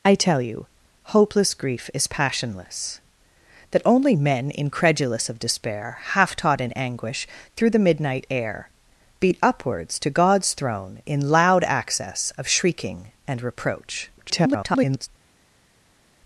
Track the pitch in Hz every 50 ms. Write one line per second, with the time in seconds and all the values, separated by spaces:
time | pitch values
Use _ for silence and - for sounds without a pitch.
0 | _ 196 202 190 - 185 160 131 123 113 110 - - _ _ _ _ _ _ _
1 | _ - - 214 208 208 - 208 196 - - - - 135 123 117 - - - 131
2 | - - - - 143 131 - - - 120 101 92 87 - - - - - - -
3 | _ _ _ _ _ _ _ _ _ _ _ - - _ - 180 - 190 233 262
4 | 277 294 226 147 143 147 139 120 127 143 - - 147 143 - - 185 165 160 147
5 | 147 123 117 113 - - 117 113 - 117 - - - 123 104 104 104 120 120 -
6 | - - - 196 190 - - - - 160 139 127 127 120 - - 135 123 123 113
7 | - 110 127 - - - - - - _ _ - 226 233 208 220 202 175 160 147
8 | 151 139 131 131 - _ 135 127 117 110 98 - - _ _ _ _ _ _ _
9 | _ _ _ _ - 185 175 - - 240 247 - - 131 110 85 82 - - -
10 | - 151 139 - 175 185 202 196 190 - - - 143 123 110 98 95 95 101 110
11 | _ - 147 143 139 139 156 165 170 180 185 180 175 - 143 123 - - - -
12 | - 95 - - - - - - 131 - - - - 180 165 - - 95 90 87
13 | 95 107 _ _ _ - 135 120 123 120 - - - 139 101 - - - - -
14 | - - _ _ _ - - - 170 262 285 - 98 - 185 269 254 135 135 -
15 | - - _ _ _ _ _ _ _ _ _ _ _ _ _ _ _ _ _ _
16 | _ _ _ _ _